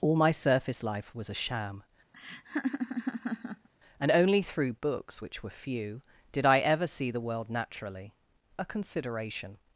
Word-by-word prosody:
All 155 Hz, -, +4 dB
my 160 Hz, 0 st, +6 dB
surface 130 Hz, -5 st, +5 dB
life 105 Hz, -3 st, -6 dB
was 110 Hz, -3 st, -6 dB
a -, -, -7 dB
sham, 100 Hz, -3 st, -4 dB, 2.2 s
and 140 Hz, -, +4 dB
only 195 Hz, +4 st, +6 dB
through 140 Hz, -8 st, -2 dB
books, 145 Hz, +6 st, -4 dB
which -, -, -11 dB
were -, -, -10 dB
few, 115 Hz, -3 st, -7 dB, 0.3 s
did 140 Hz, -, -1 dB
I 135 Hz, -1 st, +8 dB
ever 155 Hz, +5 st, +3 dB
see 135 Hz, -4 st, +4 dB
the 120 Hz, 0 st, -4 dB
world 115 Hz, -1 st, -6 dB
naturally. 105 Hz, -3 st, -7 dB, 0.4 s
A 190 Hz, -, -4 dB
consideration 115 Hz, -, -3 dB
120 Hz, 140 wpm, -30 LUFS, 110-155 Hz, 2.2 s, I